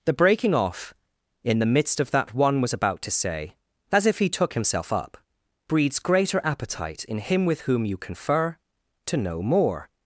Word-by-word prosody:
The 160 - +3
breaking 195 - +4
off, 95 - -2 0.5
in 115 -1 +1
the 110 - +2
midst 150 +6 +2
of 145 -4 0
that 135 -6 0
one 140 +1 +3
was 125 -2 0
about - - -1
to - - -6
say, 75 -1 -2 0.4
as 200 +2 +5
if 220 - +3
he 200 -4 +2
took 175 -1 0
himself 115 -3 -1
up, - - -4 0.5
breeds 150 -3 +2
greater 190 +1 +2
appetite 125 - -5
in 110 -1 -6
him 185 - 0
with 160 -3 0
whom 125 -4 0
you 100 -2 -4
confer, 155 - -2 0.5
to - - -2
know 85 -1 -3
more. - - +1
140 Hz, 185 wpm, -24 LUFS, 110-175 Hz, 0.5 s, as